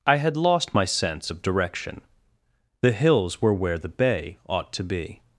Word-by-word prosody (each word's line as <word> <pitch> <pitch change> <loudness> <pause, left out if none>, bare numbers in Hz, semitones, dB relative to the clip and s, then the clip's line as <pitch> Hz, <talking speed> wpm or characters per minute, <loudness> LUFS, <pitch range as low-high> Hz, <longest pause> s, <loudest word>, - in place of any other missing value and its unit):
I 140 0 +7
had 155 +2 0
lost 175 +1 +2
my 100 -2 +4
sense 85 -4 -1
of 85 +2 -10
direction. 95 -2 -3 0.8
The 125 0 +6
hills 115 - +2
were 110 -2 +4
where 90 -3 -2
the 80 - -10
bay 130 +5 -1
ought - - -3
to 100 - -4
be. 95 +4 -7
100 Hz, 180 wpm, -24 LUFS, 90-140 Hz, 0.8 s, I